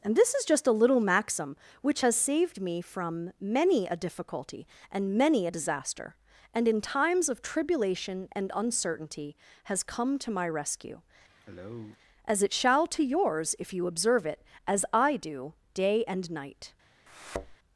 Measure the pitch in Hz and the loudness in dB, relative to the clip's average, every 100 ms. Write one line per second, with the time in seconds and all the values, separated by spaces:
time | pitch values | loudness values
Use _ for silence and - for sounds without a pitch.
0 | 202 233 494 571 440 302 262 214 240 262 | 2 4 4 2 2 4 4 4 6 6
1 | 202 185 - - 143 151 - - 269 285 | 4 2 0 -6 -6 -10 -18 -4 -2 2
2 | 247 226 - 302 349 - 185 170 - - | 2 2 0 0 0 -2 -4 -4 -6 -6
3 | 170 165 170 - 196 247 359 294 180 170 | -6 -6 -8 -8 -2 2 4 4 2 -4
4 | 180 - - 151 - - - - - 196 | -4 -8 -8 -8 -10 -14 -16 -20 -8 -4
5 | 196 202 294 277 170 170 151 143 - - | 0 2 4 4 2 -4 -4 -4 -4 -10
6 | - _ _ - - 277 233 220 - 277 | -12 _ _ -20 -6 0 2 2 0 0
7 | 311 359 302 240 - 311 311 330 196 180 | 2 2 0 -2 -2 -2 0 0 2 -2
8 | - 185 190 202 196 - 233 233 185 160 | -6 -8 -8 -6 -4 -2 -2 -2 -2 -4
9 | 156 - 147 - - - - 196 - - | -8 -10 -12 -14 -20 -20 -6 -4 -4 -2
10 | 247 277 - 190 175 156 151 - - - | -2 -2 -2 -2 -2 -4 -6 -8 -10 -16
11 | _ _ _ _ - 90 98 117 107 - | _ _ _ _ -20 -16 -12 -12 -14 -18
12 | _ _ - 208 202 - 254 269 339 - | _ _ -2 0 2 4 4 4 2 0
13 | 269 302 381 156 160 - 185 185 175 165 | 0 2 2 0 -4 -6 -6 -4 -4 0
14 | 208 247 156 - _ - - 196 - 220 | 2 2 0 -8 _ -10 -2 0 2 4
15 | 277 262 160 139 135 - _ - 190 214 | 4 2 -6 -8 -10 -14 _ 0 2 2
16 | - 190 170 160 139 - - _ _ _ | 0 -4 -4 -8 -8 -14 -20 _ _ _
17 | - - - - - - _ | -20 -20 -10 -8 -10 -20 _